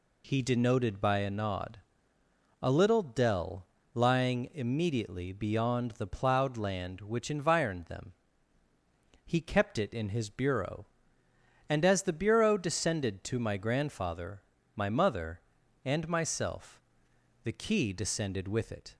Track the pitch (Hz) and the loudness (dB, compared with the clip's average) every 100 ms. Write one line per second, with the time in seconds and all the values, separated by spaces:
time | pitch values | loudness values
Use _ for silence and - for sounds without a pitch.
0 | _ _ - 135 123 120 123 127 120 101 | _ _ -2 -2 2 2 4 4 2 0
1 | 104 101 101 101 107 92 - - _ _ | 0 2 0 -2 -2 -2 -6 -12 _ _
2 | _ _ _ _ _ _ 131 139 208 226 | _ _ _ _ _ _ 2 4 6 4
3 | 156 117 120 95 85 92 - _ _ 120 | 0 2 2 2 -2 -8 -14 _ _ 2
4 | 120 127 127 123 127 156 120 139 175 131 | 4 4 2 -2 -4 -6 -2 0 0 0
5 | 95 90 90 98 107 110 117 120 120 107 | -2 -6 -8 -4 0 0 2 0 -4 -6
6 | 101 - 131 131 135 120 101 95 90 92 | -8 -2 2 2 0 -2 -4 -4 -6 -10
7 | 104 117 - 147 143 165 123 92 85 87 | -6 -6 -4 -2 2 2 2 -4 -10 -12
8 | 95 _ _ _ _ _ _ _ _ _ | -12 _ _ _ _ _ _ _ _ _
9 | _ _ - 170 - 196 202 - 101 117 | _ _ -4 -4 2 2 2 -2 -4 -4
10 | 104 113 104 - 135 123 92 - 104 _ | -4 -4 -4 -2 0 0 -2 -8 -16 _
11 | _ _ _ _ _ _ - 151 175 190 | _ _ _ _ _ _ -4 2 4 4
12 | 190 156 202 226 220 214 170 - 170 165 | 0 0 4 6 6 4 0 0 0 2
13 | 127 98 - 123 113 101 110 127 147 - | 0 -2 -4 -2 0 -2 0 0 -2 -4
14 | 90 85 87 98 _ _ _ - 101 117 | -6 -4 -8 -12 _ _ _ -4 0 2
15 | 190 107 80 82 _ _ _ _ 127 151 | 2 2 -6 -8 _ _ _ _ -2 -2
16 | 160 165 160 - 98 82 - - _ _ | 0 -2 -2 -2 -4 -6 -16 -20 _ _
17 | _ _ _ _ 117 - - 214 113 92 | _ _ _ _ -8 -8 -2 0 0 -2
18 | 98 - 101 95 92 110 - 85 - | -4 -2 -2 -4 -2 -4 -4 -12 -16